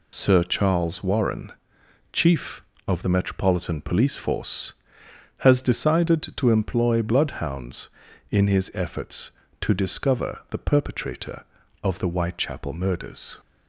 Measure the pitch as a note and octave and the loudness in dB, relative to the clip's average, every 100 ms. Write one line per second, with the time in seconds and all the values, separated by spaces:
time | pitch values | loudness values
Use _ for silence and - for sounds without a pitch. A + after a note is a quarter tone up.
0 | _ - - F#2 E2+ - G2 F2+ E2+ - | _ -4 4 4 4 0 2 2 0 -2
1 | F#2 G#2+ E2 G#1+ - - _ _ _ _ | -2 0 0 -4 -12 -18 _ _ _ _
2 | _ - E3+ E3+ - - _ _ - F2+ | _ 2 2 2 -4 -14 _ _ -4 -2
3 | F#2 F2+ - - F#2+ F2+ - D#2 - F2 | 0 0 -2 0 2 2 0 -6 0 2
4 | C3+ - - A1+ - - - - _ _ | 2 0 -4 -4 -2 -4 -6 -12 _ _
5 | - - - _ C3+ C3 - A#2 D3+ E3 | -20 -20 -20 _ 4 6 4 2 2 2
6 | E3 E3 - - B2 A2 G#2+ A#2 A#2+ A#2 | 2 0 0 0 2 2 2 0 2 0
7 | A2 A#2+ D3+ - D#2 C2+ B1 - - _ | 2 0 0 -4 -6 -6 -8 -12 -14 _
8 | - - _ G#2 G2+ F#2+ F#2 - F2 - | -20 -20 _ 2 4 4 2 -4 -4 -6
9 | - - - _ _ _ - F#2+ F#2+ - | -6 -6 -8 _ _ _ 0 0 2 0
10 | C#3 B2 - - - - - C#3+ - - | 0 0 -2 -6 -8 -6 2 2 0 -8
11 | C2+ B1 - - - _ _ _ G2 F2+ | -8 -8 -10 -12 -16 _ _ _ -4 -2
12 | F2+ F2 F2 - - C2+ C#2+ D#2 F#2+ F2 | -2 0 -2 -4 -6 -4 -6 -2 -2 -2
13 | G#1 - - - _ _ | -6 -8 -8 -8 _ _